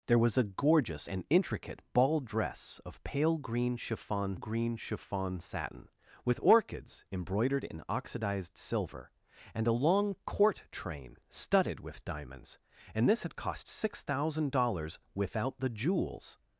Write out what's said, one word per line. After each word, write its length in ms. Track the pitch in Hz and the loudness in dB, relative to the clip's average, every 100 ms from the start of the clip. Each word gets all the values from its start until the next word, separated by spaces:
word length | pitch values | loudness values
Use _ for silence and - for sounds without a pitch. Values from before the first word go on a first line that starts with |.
| - | 4
There 120 | 120 | 6
was 160 | 117 | 6
a 80 | 127 | 4
gorgeous 640 | 107 92 143 165 101 76 | 0 2 4 4 4 -4
and 220 | - 92 - | -2 -4 4
intricate 540 | 175 - 107 - - _ | 2 4 -4 -6 -12 _
ball 280 | 123 131 156 | 2 4 2
dress 600 | 127 107 80 - - - | 0 -2 -2 -4 -8 -8
of 180 | 90 - | -12 -10
pale 340 | - 139 156 165 | -6 0 2 0
green 400 | 113 120 123 120 | -2 0 0 -2
chiffon 600 | - 110 - 101 98 | -4 -6 -2 -2 0
green 420 | 95 - 113 117 117 | -4 -2 0 0 -2
chiffon 640 | - 110 - 98 95 92 | -4 -6 -4 -2 -2 -2
satin, 500 | - 87 76 - - _ _ - - | -2 -2 -6 -8 -18 _ _ -4 -2
with 120 | 123 | 2
orchids 640 | 165 226 - 76 65 - _ | 6 6 4 -10 -8 -12 _
embroidered 540 | 92 85 98 127 139 | -6 -2 0 2 0
in 180 | - 80 - | -4 -8 -4
oxidized 720 | 101 - 113 107 101 90 - | -4 -4 -4 -2 -2 -4 -4
silver, 520 | - 113 90 67 62 _ _ - - | 0 0 -2 -8 -14 _ _ -20 -8
and 120 | 98 117 | 0 2
a 60 | |
long 440 | 117 143 196 208 196 - | 4 4 4 2 -4 -6
court 380 | - 208 190 - | 4 4 4 -10
train, 460 | - - 151 60 - _ | -8 -6 -8 -10 -18 _
studded 500 | - - 196 135 71 | -4 2 2 2 -4
with 240 | 76 - | -8 -10
diamonds, 540 | - 76 67 67 - - _ _ - | -8 -8 -8 -12 -12 -14 _ _ -8
and 140 | - 123 | 0 2
this 140 | 233 | 2
had 120 | 170 | -2
cost 320 | - 98 78 - | -4 -6 -4 -6
six 360 | - 214 - | -2 -2 -2
thousand 500 | - 135 156 151 147 | -2 -2 0 0 0
dollars 460 | 135 123 90 78 - _ | 2 2 0 -4 -8 _
without 460 | - 98 - 120 - | -4 -2 0 -2 -2
the 100 | 127 | -4
jewels! 680 | 110 131 190 78 - - - _ | 0 0 2 0 -4 -10 -12 _